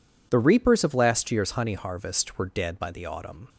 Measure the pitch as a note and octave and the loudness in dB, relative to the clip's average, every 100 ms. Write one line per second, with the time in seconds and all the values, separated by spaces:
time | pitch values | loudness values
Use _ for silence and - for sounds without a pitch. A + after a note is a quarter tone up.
0 | _ _ _ B2 B2 A#3+ B3 A#3 D#3+ B2 | _ _ _ 4 6 4 4 4 2 2
1 | A#2+ A#2 - A2 G2 - A2+ F#2+ F#2+ F2+ | 2 2 -2 -2 -2 -2 -4 -6 -8 -10
2 | F2 - - - F#2 - E2+ E2 E2+ F2 | -6 -6 -6 -6 -6 -4 -6 -6 -10 -8
3 | E2+ D#2 F2 E2 B2 | -10 -10 -12 -16 -18